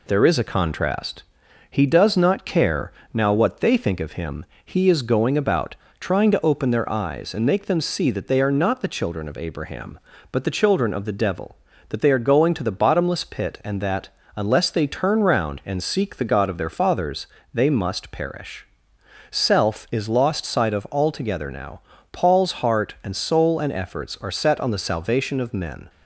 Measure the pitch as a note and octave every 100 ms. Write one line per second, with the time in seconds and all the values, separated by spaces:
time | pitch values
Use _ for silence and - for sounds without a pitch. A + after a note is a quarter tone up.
0 | - G2+ C#3+ D3+ G#2+ G2 E2+ - D#2 -
1 | - - _ _ _ - _ - C#3 E3
2 | G#3+ F#3 F3 F#3+ - F3+ G2+ D2 - -
3 | - A#2 G#2 G#2+ G#2 - G#3+ B3+ - F2+
4 | D#2 - D#2+ D2 - _ - F#3 F#3 E3
5 | A#2 A2+ A#2 D3 B2 E2+ - - _ _
6 | - F#3+ G#3+ F#3+ D#3+ C#3+ B2+ A#2 - G#2+
7 | F2+ B1+ - G2 A#2+ G3 - F3 D3+ -
8 | C#3 G2 - C3 C3+ C#3+ F3+ B3+ - -
9 | F2+ E2 D2+ D2 E2 D2+ D2+ B1+ G1+ -
10 | _ - - C3 C#3 - G#3 F#3 A2+ G2
11 | G2+ G2+ G#2+ E2+ - - _ _ _ -
12 | D3 C3 A#2+ C#3+ E3+ E3 A#2+ F#2 A2 E3+
13 | F3 F3 - - F2+ - G#2 G2+ G2 F#2+
14 | - _ _ - G#2 C3+ - F3+ D3 -
15 | F#3 A3 G3 B2 D2+ C#2+ - F#2 - F#3+
16 | G3 - A2+ G#2+ F#2+ F2 D#2+ - F#3+ C3
17 | D#2 C#2 - - _ A2+ C#3 C3+ F2+ F#2+
18 | - - - - - - - _ _ _
19 | _ - - - - F#3+ A2 G#2+ - A#2
20 | G#2+ A#2 C#3+ D3+ - C3 A2 G#2+ - C#3+
21 | D3+ - A2+ F2 C#2+ C2+ C#2 - _ -
22 | _ - F3+ F#3 F#3 - A#2+ A2 G#2 -
23 | G#2+ F#2+ - D#3+ E3 D#3+ D3 F#2+ F#2 -
24 | - - G2 - D3+ D3 C3 G2+ - E2+
25 | F2 B2+ - C3+ A#2+ G2+ E2 A1+ - _